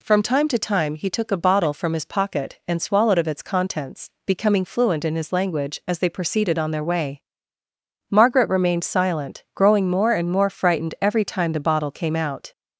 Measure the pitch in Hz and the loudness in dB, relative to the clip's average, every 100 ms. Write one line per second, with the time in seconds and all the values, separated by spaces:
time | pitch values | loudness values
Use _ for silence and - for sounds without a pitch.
0 | - 208 202 262 302 233 - 202 151 151 | 4 2 4 0 2 0 0 0 0 -2
1 | 196 - 226 180 180 196 165 147 165 160 | -4 -4 -2 0 2 2 0 -2 -4 -4
2 | - - 196 147 135 - - 170 - 196 | -4 -4 -2 -2 -4 -10 -6 -4 0 0
3 | 226 180 160 147 - 185 185 160 135 - | 4 2 0 -6 -4 -2 -2 -4 -8 -12
4 | - _ - 190 220 202 180 - 240 156 | -18 _ -4 0 2 0 0 0 0 2
5 | 160 160 160 180 196 156 143 - - 180 | -2 -2 -2 -2 -2 -2 -4 -6 -6 -2
6 | 175 - 175 220 202 160 156 156 156 175 | -2 -2 -2 0 0 0 0 -2 -2 -2
7 | 143 139 _ _ _ _ _ _ _ _ | -4 -8 _ _ _ _ _ _ _ _
8 | _ 202 247 262 185 185 180 175 - 190 | _ 4 4 4 2 2 2 0 -2 0
9 | 185 160 139 - _ - 196 214 185 185 | 0 -2 -6 -10 _ 2 4 4 2 2
10 | 220 196 170 185 196 - 180 170 160 - | 2 0 0 2 0 2 0 2 -2 -2
11 | 202 226 202 - 170 156 156 156 147 - | 0 0 -2 -2 0 0 0 0 -2 -4
12 | 160 160 156 139 - _ _ | -2 -2 -2 -6 -14 _ _